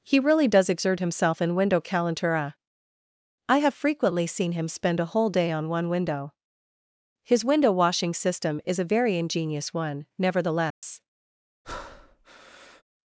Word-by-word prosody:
"He 275 - +4
really 305 +1 +4
does 195 -5 +5
exert 190 +1 0
himself 170 -1 -1
in 170 0 0
window 190 -1 +3
calentura. 165 -3 -2 0.9
I 260 +3 +5
have 290 -1 +2
frequently 195 - 0
seen 175 0 -3
him 165 -1 -4
spend 170 +1 -2
a 170 - 0
whole 220 +6 0
day 175 -3 +1
on 155 0 -4
one 170 0 -2
window. 155 -5 -3 0.9
His 240 -2 +2
window 280 -3 +4
washing 175 -1 +2
system 170 -3 -3
is 180 +1 -2
a 185 - 0
very 215 0 +1
ingenious 160 -3 -3
one, 150 -3 -6
nevertheless." 175 -4 -2
175 Hz, 135 wpm, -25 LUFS, 165-195 Hz, 0.9 s, does